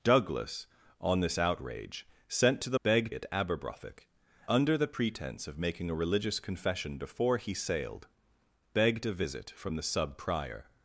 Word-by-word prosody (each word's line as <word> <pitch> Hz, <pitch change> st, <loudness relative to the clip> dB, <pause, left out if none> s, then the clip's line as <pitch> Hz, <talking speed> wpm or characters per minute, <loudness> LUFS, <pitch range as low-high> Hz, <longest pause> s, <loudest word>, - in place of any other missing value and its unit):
Douglas, -, -, +4 dB, 0.3 s
on 90 Hz, 0 st, +2 dB
this 85 Hz, -2 st, +1 dB
outrage, 85 Hz, 0 st, -2 dB, 0.2 s
sent 125 Hz, +2 st, +5 dB
to -, -, -2 dB
the 130 Hz, +1 st, +2 dB
begged 110 Hz, +1 st, +4 dB
at -, -, -7 dB
Aberbrothick, -, -, -4 dB, 0.4 s
under 140 Hz, +7 st, +5 dB
the 150 Hz, -1 st, +2 dB
pretense 110 Hz, -, -3 dB
of 75 Hz, 0 st, -11 dB
making 85 Hz, 0 st, -2 dB
a -, -, -1 dB
religious 100 Hz, +6 st, +1 dB
confession 90 Hz, -6 st, -3 dB
before 125 Hz, -, +1 dB
he 100 Hz, -4 st, -6 dB
sailed, -, -, -3 dB, 0.7 s
begged 115 Hz, +1 st, +4 dB
a 110 Hz, -, +1 dB
visit 90 Hz, -, -5 dB
from 80 Hz, -, -5 dB
the 80 Hz, -, -4 dB
sub 70 Hz, -1 st, 0 dB
prior. -, -, -4 dB
100 Hz, 155 wpm, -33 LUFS, 85-115 Hz, 0.7 s, sent